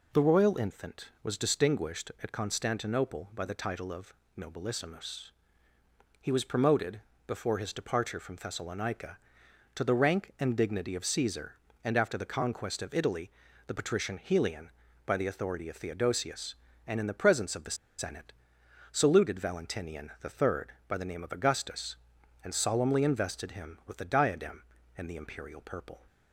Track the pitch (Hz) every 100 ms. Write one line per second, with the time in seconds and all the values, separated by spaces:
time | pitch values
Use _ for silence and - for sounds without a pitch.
0 | _ 147 147 170 208 185 104 - - -
1 | - _ 110 101 110 - 143 139 78 -
2 | - - - - 104 - 113 113 107 120
3 | 135 76 98 107 95 104 104 90 92 87
4 | 98 _ _ - 80 85 101 113 85 78
5 | - - - _ _ _ _ _ _ _
6 | _ _ - 131 - 123 139 143 87 110
7 | _ _ - 107 120 107 107 - - 120
8 | 117 90 - 90 98 - 87 92 113 113
9 | 73 - _ _ - _ _ - 127 123
10 | 143 185 - - 131 117 110 101 90 90
11 | - - 120 76 - - _ _ 113 113
12 | 113 101 95 - 123 113 98 - 95 160
13 | 156 87 90 _ - - - 98 - 110
14 | - 95 - 185 107 78 82 _ - _
15 | - 98 95 - 95 90 80 - 87 85
16 | 120 120 - - - - - - - 113
17 | 107 101 202 156 90 87 - - _ -
18 | 76 71 - _ _ _ _ - - -
19 | 147 180 156 92 90 87 85 110 82 76
20 | 76 - - - 135 71 - - _ 98
21 | 92 85 85 90 135 135 - - - -
22 | _ _ _ _ 92 - - 113 127 139
23 | 143 120 95 - 92 85 78 82 - -
24 | 90 135 139 82 73 - - - _ -
25 | 85 82 76 - 73 76 - 90 - 85
26 | - _ _